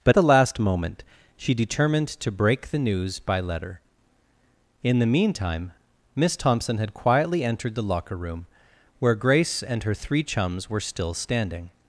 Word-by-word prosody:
But - - +7
the 200 - +7
last 135 -5 +6
moment 90 -6 -2 0.3
she 135 - 0
determined 150 +6 +1
to 120 - -5
break 105 +6 +1
the 155 - -1
news 95 -7 -2
by 95 -2 -1
letter. 90 +1 -7 1.0
In 125 0 +3
the 120 - +3
meantime, 95 - 0 0.4
Miss 170 +4 +2
Thompson 120 -5 +1
had 110 -1 -4
quietly 155 +8 +2
entered 115 0 -3
the 120 - -3
locker 90 -1 -4
room, 85 0 -9 0.5
where 120 -1 +4
Grace 135 +8 +3
and 120 -4 -4
her 105 -1 -1
three 145 +9 -1
chums 95 - -4
were 105 -1 -2
still 85 -2 -4
standing. 85 -1 -4
110 Hz, 160 wpm, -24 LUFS, 95-130 Hz, 1.0 s, But